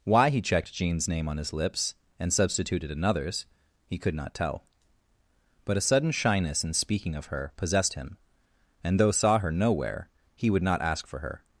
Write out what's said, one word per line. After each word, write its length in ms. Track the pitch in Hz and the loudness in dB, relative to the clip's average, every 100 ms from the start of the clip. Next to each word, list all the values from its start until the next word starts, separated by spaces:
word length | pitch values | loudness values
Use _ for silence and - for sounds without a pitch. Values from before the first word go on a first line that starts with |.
Why 260 | - 110 139 | 4 4 6
he 120 | 135 | 2
checked 320 | - 87 - | 2 0 0
Jean's 340 | - 90 82 82 | -2 0 0 -2
name 200 | 82 78 | -2 -2
on 100 | 73 | -4
his 160 | 73 | -6
lips 400 | 76 87 - - - _ _ | -2 -2 -2 -6 -6 _ _
and 140 | 87 | -2
substituted 580 | - 95 - 92 87 78 | 2 2 2 -2 -2 -4
another's, 540 | 73 95 85 73 - - _ _ _ | -2 0 0 -2 -6 -10 _ _ _
he 120 | _ 87 | _ -4
could 180 | 98 | -2
not 180 | 78 71 | -2 -8
tell; 320 | - 82 - _ _ _ _ _ _ _ _ _ _ | -4 -4 -4 _ _ _ _ _ _ _ _ _ _
but 120 | - 98 | -2 0
a 40 | |
sudden 300 | - 135 160 | 2 2 2
shyness 520 | - 117 98 82 73 | 0 2 2 0 -2
in 100 | 82 | -2
speaking 420 | 80 - 101 87 | -2 -2 -2 -2
of 120 | 76 - | -6 -6
her 260 | 71 71 | -6 -8
possessed 380 | - 87 95 - | -6 0 2 0
him, 240 | - 67 - _ _ _ _ _ _ | -4 -12 -14 _ _ _ _ _ _
and 160 | 87 95 | 0 4
though 120 | 107 | 4
saw 280 | - 107 110 | 4 2 2
her 120 | 92 | 2
nowhere, 580 | 80 113 87 58 50 - _ _ | 0 2 0 -2 -6 -12 _ _
he 140 | _ 117 | _ 0
would 140 | 98 | 2
not 180 | 92 90 | 2 0
ask 240 | 82 78 | 0 -2
for 140 | - 65 | -6 -10
her. 240 | 67 - _ _ | -8 -10 _ _